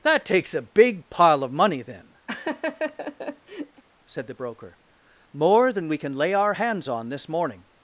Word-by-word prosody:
"That 305 -1 +3
takes 190 -5 +2
a - - -3
big 215 - +3
pile 160 -5 +5
of 130 - -6
money 150 - +1
then," - - -19 1.9
said - - -10
the - - -13
broker. 120 -3 -13 0.6
"More 210 - +4
than 185 -7 -6
we 155 - -2
can 145 -2 -8
lay 155 +8 -1
our 205 +1 +2
hands 205 - -2
on 115 -2 -6
this 140 +2 -7
morning. 160 - -5
165 Hz, 160 wpm, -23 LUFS, 140-205 Hz, 1.9 s, pile